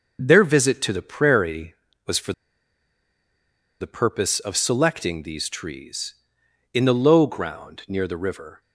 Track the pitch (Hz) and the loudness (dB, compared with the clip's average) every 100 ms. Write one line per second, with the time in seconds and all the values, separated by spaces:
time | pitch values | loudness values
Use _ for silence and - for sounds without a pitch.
0 | _ - 131 180 175 147 131 123 - 95 | _ -8 6 6 6 2 2 -2 -4 -6
1 | - - 147 123 85 80 82 _ _ _ | -8 0 4 4 2 -6 -12 _ _ _
2 | - 92 - - _ _ _ _ _ _ | -6 -6 -6 -12 _ _ _ _ _ _
3 | _ _ _ _ _ _ _ _ 92 - | _ _ _ _ _ _ _ _ -14 -2
4 | 113 - 95 - 107 95 - 123 160 - | -2 0 -4 -4 -4 -4 -2 0 -2 -2
5 | 92 82 76 78 - - 87 67 71 - | -8 -8 -10 -10 -10 -10 -12 -14 -14 -12
6 | - _ _ _ _ _ _ 120 127 123 | -12 _ _ _ _ _ _ 0 2 4
7 | 139 165 139 - 82 73 - - - 95 | 6 6 4 -2 -8 -10 -18 -20 -8 -4
8 | 92 85 95 - 80 - _ | -4 -4 -6 -6 -16 -20 _